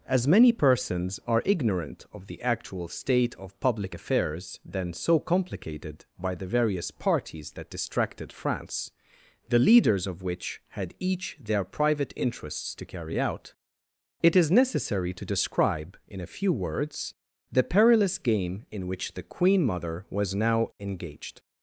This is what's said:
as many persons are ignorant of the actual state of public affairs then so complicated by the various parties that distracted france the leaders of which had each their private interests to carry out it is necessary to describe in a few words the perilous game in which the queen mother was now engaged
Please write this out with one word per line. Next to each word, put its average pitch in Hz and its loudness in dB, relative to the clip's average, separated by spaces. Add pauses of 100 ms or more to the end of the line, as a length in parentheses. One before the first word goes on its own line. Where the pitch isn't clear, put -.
as 127 2
many 226 8
persons 98 2
are 113 2
ignorant 98 0
of 98 -12
the - -10
actual 101 -2
state 123 0
of 92 -14
public 110 -2
affairs 87 -4
then 90 -4
so - 2
complicated 80 -4 (140)
by 92 -2
the 92 -8
various 104 0
parties 131 -4
that 80 -12
distracted - -4
france - -6 (580)
the 120 2
leaders 127 6
of 92 -6
which - -4
had 95 -6
each - -4
their 104 0
private 147 -2
interests - -4
to - -8
carry 82 -4
out 113 -4 (720)
it 165 6
is 165 4
necessary 123 2
to - -8
describe 92 0 (100)
in 95 -8
a 85 -6
few 196 -2
words 95 -4 (380)
the 127 4
perilous 214 4
game 101 0
in 98 -6
which - -6
the 90 -8
queen 185 2
mother 87 -2
was 101 -2
now 113 2 (100)
engaged 95 -10 (220)